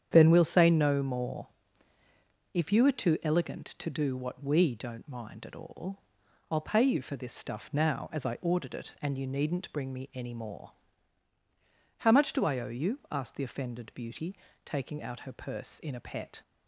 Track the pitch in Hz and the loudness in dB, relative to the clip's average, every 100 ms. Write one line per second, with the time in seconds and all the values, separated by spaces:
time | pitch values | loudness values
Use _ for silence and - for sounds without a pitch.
0 | _ 165 160 170 160 180 170 160 147 143 | _ 8 10 8 6 6 6 6 4 2
1 | 135 127 123 123 - _ _ _ _ _ | 0 -2 -4 -6 -10 _ _ _ _ _
2 | _ _ _ _ _ 175 160 208 269 277 | _ _ _ _ _ -2 2 4 4 4
3 | 180 156 156 165 170 139 - - 160 147 | 2 2 2 0 0 -8 -10 -8 -6 -2
4 | 147 131 127 - 139 156 165 113 123 117 | -2 -2 -6 -6 2 4 4 0 -8 -10
5 | - 123 113 214 - - 50 - 190 190 | -10 -10 -10 -10 -12 -12 -12 -8 -8 -8
6 | _ _ _ _ _ 156 - 214 269 165 | _ _ _ _ _ -4 2 2 4 2
7 | - 131 127 - - 113 - 143 156 123 | -4 -8 -8 -8 -6 -8 -4 0 2 0
8 | - 151 127 120 170 175 139 - - - | -4 -4 -4 -4 -2 -2 -2 -8 -10 -6
9 | 147 135 135 139 151 175 - 147 135 131 | -4 -4 -4 -2 -2 -2 -4 -6 -6 -8
10 | 131 127 120 117 110 92 - _ _ _ | -10 -10 -8 -8 -8 -10 -16 _ _ _
11 | _ _ _ _ _ _ _ _ _ _ | _ _ _ _ _ _ _ _ _ _
12 | 233 240 285 - 175 131 117 120 170 277 | 6 6 4 0 0 0 -4 -2 -2 -4
13 | _ 147 127 - 131 - 127 120 113 - | _ -6 -6 -6 -6 -4 -6 -8 -12 -10
14 | 117 - 170 - _ _ - 143 - 151 | -10 -6 -8 -8 _ _ -6 -6 -4 -8
15 | 123 123 - - - 110 - - 151 123 | -8 -10 -12 -10 -8 -8 -8 -10 -8 -8
16 | - 117 - - _ _ | -8 -10 -10 -16 _ _